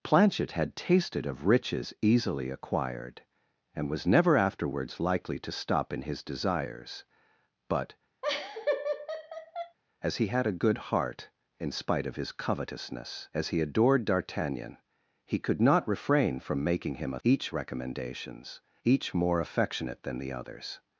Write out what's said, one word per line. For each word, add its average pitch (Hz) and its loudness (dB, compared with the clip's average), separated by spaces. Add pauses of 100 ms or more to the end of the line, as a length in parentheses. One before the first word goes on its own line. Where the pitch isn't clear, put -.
Planchet 170 4
had 80 0
tasted 170 2
of 69 -6
riches 90 2
easily 95 4
acquired, 64 -4 (540)
and 76 -2
was 78 -2
never 160 6
afterwards 73 0
likely 87 0
to - -8
stop - -2
in 67 -4
his 73 -6
desires; 69 -4 (640)
but, - 0 (2000)
as 82 -2
he 110 0
had 120 -2
a 110 0
good 104 0
heart 69 -2 (300)
in 78 -4
spite 73 -2
of 65 -6
his 71 -6
covetousness, - -6
as 80 -2
he 82 0
adored 110 4
D'Artagnan, 71 -2 (480)
he 104 -2
could 92 0
not 147 4
refrain 104 2
from 69 -2
making 80 0
him 65 -4
a 64 -8
each 131 2
recommendations, 64 -8 (240)
each 131 2
more 87 4
affectionate 82 -2
than 65 -4
the 65 -6
others. 57 -10 (200)